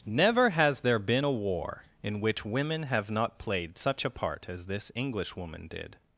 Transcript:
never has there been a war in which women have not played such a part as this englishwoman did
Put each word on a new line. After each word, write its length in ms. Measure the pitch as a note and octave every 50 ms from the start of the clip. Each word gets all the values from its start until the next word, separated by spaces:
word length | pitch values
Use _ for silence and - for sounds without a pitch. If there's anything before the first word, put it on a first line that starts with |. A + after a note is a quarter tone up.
| _
never 460 | G#2+ G#2+ C3 F3+ A3 A#3 A#3+ B3+ A#3
has 300 | E3 E3 D#3 D3 C#3 -
there 180 | - B2 A#2+ A2
been 260 | F#2+ G2+ A#2 C3
a 80 | C#3+ C#3+
war 540 | C3+ A2 G2+ G2 F#2 E2 C#2+ - - - - _ _ _
in 180 | - G#2 G#2 G#2
which 240 | G2+ A2 G#2+ - -
women 400 | G#2 A2 C3 C#3+ D#3 D#3+ D#3+ D#3+
have 260 | B2+ C3 A2 G#2 G#2+
not 280 | A2 G#2+ A#2 A2+ - _
played 380 | - A2+ G2+ F2+ E2+ D#2 -
such 280 | - - C#3 C3+ - -
a 60 | C3+
part 380 | - - - E2 D2 - - -
as 180 | F2+ F2+ F2
this 240 | F#2+ F#2+ G2+ - - -
englishwoman 720 | A#2 C3 C#3 A#2 G2+ F2 - - F#2+ F2+ E2 D#2 E2 E2
did 300 | E2 E2+ E2+ E2 - - _ _ _ _